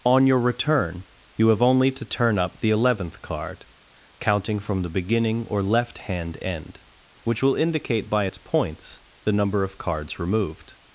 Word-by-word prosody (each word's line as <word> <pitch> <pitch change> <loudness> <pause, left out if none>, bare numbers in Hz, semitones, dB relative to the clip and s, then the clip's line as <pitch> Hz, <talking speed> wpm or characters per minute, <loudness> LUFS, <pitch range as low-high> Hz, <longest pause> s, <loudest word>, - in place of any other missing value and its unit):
On 130 +2 +6
your 130 -1 +5
return, 120 - +1 0.3
you 110 0 +5
have 110 0 +4
only 130 +2 +5
to 135 +1 -9
turn 115 -5 +1
up 90 0 -2
the 110 - +2
eleventh 110 -6 +1
card, - - -7 0.6
counting 105 0 +1
from 100 -3 -2
the 90 - -3
beginning 115 +6 0
or 105 - -1
left 115 +5 0
hand 85 -4 -5
end, 85 -5 -6 0.5
which 115 +1 -1
will 135 0 +4
indicate 155 -9 0
by 105 -2 +1
its 95 - -3
points - - -3 0.2
the 105 - +2
number 100 -1 +1
of 95 0 -7
cards 80 -1 -4
removed. 95 +4 -2
105 Hz, 170 wpm, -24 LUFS, 95-120 Hz, 0.6 s, On